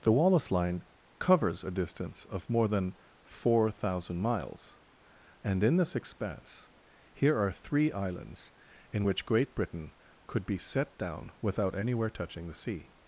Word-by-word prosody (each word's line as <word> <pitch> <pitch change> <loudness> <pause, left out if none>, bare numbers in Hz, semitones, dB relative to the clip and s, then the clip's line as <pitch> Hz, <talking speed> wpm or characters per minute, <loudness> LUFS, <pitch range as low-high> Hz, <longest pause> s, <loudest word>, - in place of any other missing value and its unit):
The 110 - +6
Wallace 165 +6 +6
Line 90 -1 +1 0.4
covers 165 - +4
a - - -4
distance 90 -2 -4
of 95 +3 -8
more 115 -1 +4
than 95 -3 -1 0.3
four 115 -2 +3
thousand 90 -4 -3
miles, 110 - -3 0.6
and 95 0 +1
in 115 +9 +6
this 180 -2 +3
expanse - - -6 0.4
here 150 +2 +4
are 100 -2 +2
three 150 - +1
islands 95 -3 -5 0.4
in 105 -1 0
which 95 -2 +1
Great 115 +5 +2
Britain 80 -3 -4 0.4
could - - -2
be - - 0
set - - -1
down - - -6
without 95 -2 0
anywhere 115 +2 0
touching 85 -5 -8
the 80 - -10
sea. - - -5
100 Hz, 150 wpm, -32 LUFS, 90-120 Hz, 0.6 s, The